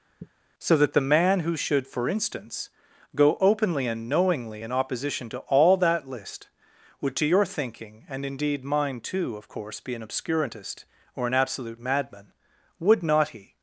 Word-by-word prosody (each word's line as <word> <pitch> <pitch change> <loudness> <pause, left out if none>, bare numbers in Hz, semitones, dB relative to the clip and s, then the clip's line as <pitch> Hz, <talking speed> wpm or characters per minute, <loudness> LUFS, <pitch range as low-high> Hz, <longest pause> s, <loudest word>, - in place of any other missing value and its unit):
So 165 - +4
that 145 0 +3
the - - +6
man 170 +7 +4
who 165 0 -2
should, 140 -3 0
for 125 -2 -3
instance, 215 +2 -3 0.4
go 145 0 +5
openly 190 - +3
and 115 0 -4
knowingly 130 -10 0
in 115 +2 -7
opposition 130 -1 -2
to 125 - -6
all 155 +9 +6
that 170 -5 +2
list 125 -7 -10 0.5
would 135 -2 -3
to 150 - +2
your 185 +6 +5
thinking, 115 - -8
and 135 -1 -6
indeed 140 0 -2
mine, 140 -3 -1
too, 180 - -3
of 105 - -14
course, 105 0 -8
be 125 - -6
an 115 - -8
obscurantist 115 -1 -3 0.3
or 125 - -2
an 120 - -1
absolute 130 -3 -1
madman: 125 -6 -3 0.5
would 210 +4 +5
not 155 -2 +3
he? 105 -4 -17
135 Hz, 165 wpm, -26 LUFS, 120-155 Hz, 0.5 s, the